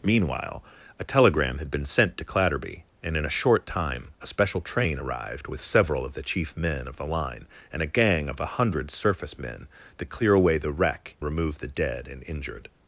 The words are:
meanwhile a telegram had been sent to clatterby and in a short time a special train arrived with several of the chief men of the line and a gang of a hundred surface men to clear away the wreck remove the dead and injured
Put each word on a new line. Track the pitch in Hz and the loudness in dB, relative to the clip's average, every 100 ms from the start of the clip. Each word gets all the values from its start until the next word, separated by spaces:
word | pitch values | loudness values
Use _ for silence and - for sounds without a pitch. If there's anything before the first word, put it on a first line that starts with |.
meanwhile | 95 113 80 62 - - - - - - | 4 4 2 -2 -6 -10 -14 -20 -20 -10
a | |
telegram | - 139 117 76 67 65 | 0 6 8 6 0 -2
had | 71 | -4
been | 71 | -2
sent | 71 - 101 - | 2 4 2 0
to | |
clatterby | - 101 90 69 - - - _ | -2 2 2 0 -6 -12 -18 _
and | 85 80 | -4 -2
in | |
a | 76 | 0
short | - 131 113 | 0 4 4
time | - 92 78 62 - - | 2 -4 -2 -4 -10 -8
a | - | -6
special | - 101 92 | 0 0 0
train | - - 104 67 | -2 -2 0 -2
arrived | 65 60 53 60 - | -6 -6 -8 -10 -10
with | 67 | -2
several | - 113 76 69 | 4 4 4 0
of | 64 | -2
the | - | -6
chief | 69 92 78 - | -4 -4 -4 -2
men | 82 71 64 | -2 -2 -8
of | - | -8
the | |
line | 71 82 67 57 - - - | -4 -2 -2 -8 -16 -20 -12
and | 78 | -6
a | 76 | -2
gang | 123 113 82 73 | 2 4 2 0
of | 69 | -6
a | 78 - | -6 0
hundred | 117 76 71 | 0 0 -2
surface | - 107 92 - - | 0 0 0 -6 -10
men | 62 57 - - - - | -10 -12 -16 -20 -20 -12
to | |
clear | - - 110 | -12 0 6
away | 98 90 78 | 6 6 4
the | 76 | 0
wreck | 73 85 - - - | 0 0 0 -14 -8
remove | 76 80 80 73 | -4 -2 -2 -4
the | 65 | -8
dead | 69 73 60 60 | -4 -2 -4 -10
and | 64 | -14
injured | - 78 65 55 - _ | -8 -8 -8 -12 -18 _